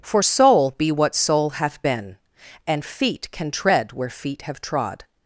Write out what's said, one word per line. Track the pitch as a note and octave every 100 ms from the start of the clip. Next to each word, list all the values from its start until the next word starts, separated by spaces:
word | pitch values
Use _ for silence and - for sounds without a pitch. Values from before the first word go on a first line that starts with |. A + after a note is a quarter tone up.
For | - G#3
soul | F#3+ - C4+ G3+ C3+
be | - D#3
what | D3+ D3+
soul | - - D3+ D3+
hath | C#3 D3+ -
been, | C#3+ A#2 G2+ F#2 _ _ - - -
And | D3+
feet | - - C4 - -
can | - D#3
tread | - G3 E3 A2
where | B2+ B2+
feet | - C#3 C#3
have | - C#3
trod. | - D3 G#2+ G2 - _